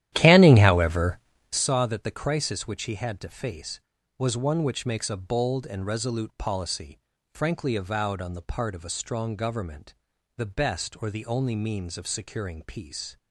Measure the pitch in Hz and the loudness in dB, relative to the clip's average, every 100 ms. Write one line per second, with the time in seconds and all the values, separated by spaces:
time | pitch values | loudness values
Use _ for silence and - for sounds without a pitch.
0 | _ - 160 185 180 117 101 87 82 82 | _ 4 8 12 12 12 10 6 2 2
1 | 87 - _ _ _ - - 127 120 107 | 0 -2 _ _ _ -4 0 0 0 -2
2 | 110 - 147 151 - 101 - 101 - 101 | -6 -4 -2 -2 -2 -6 -8 -8 -8 -6
3 | 120 98 92 - 131 - - - _ _ | -6 -8 -12 -8 -10 -8 -14 -16 _ _
4 | _ _ 131 117 135 165 147 - 127 110 | _ _ -4 -2 -2 0 -2 -2 -6 -6
5 | - 101 92 120 123 131 127 98 98 113 | -6 -8 -4 -2 0 -2 -6 -8 -6 -4
6 | 123 113 110 - - 95 85 - 76 76 | -4 -4 -6 -6 -4 -4 -6 -8 -10 -20
7 | _ _ _ - 156 170 139 110 92 107 | _ _ _ -6 -4 -2 -2 -4 -4 -4
8 | 104 95 90 87 - - 113 90 85 - | -2 -4 -6 -8 -6 -4 -4 -6 -10 -10
9 | - 117 113 104 113 117 87 76 - _ | -6 -6 -4 -4 -4 -4 -8 -12 -18 _
10 | _ _ _ - 110 120 143 95 - - | _ _ _ -10 -8 -2 -4 -4 -10 -8
11 | 110 107 110 120 131 107 107 104 87 85 | -6 -6 -4 -2 -2 -2 -4 -4 -6 -10
12 | - - - 113 98 80 - 113 76 - | -8 -10 -8 -8 -8 -10 -12 -14 -12 -12
13 | - - _ | -14 -18 _